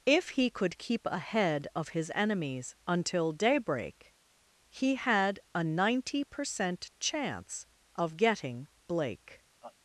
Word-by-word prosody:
If 315 +7 +6
he 255 -3 +3
could 185 -6 -2
keep 235 -2 -2
ahead 175 -6 +1
of 160 -5 -3
his 160 -1 -3
enemies 160 -12 -1
until 175 -1 +1
daybreak 245 - 0 0.5
he 265 0 +1
had 200 -5 +3
a 175 - 0
ninety 225 - +2
percent 200 -12 -3
chance 310 -3 -2 0.3
of 170 -2 -2
getting 145 - +2 0.2
Blake. 155 - -4
190 Hz, 115 wpm, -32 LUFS, 160-240 Hz, 0.5 s, If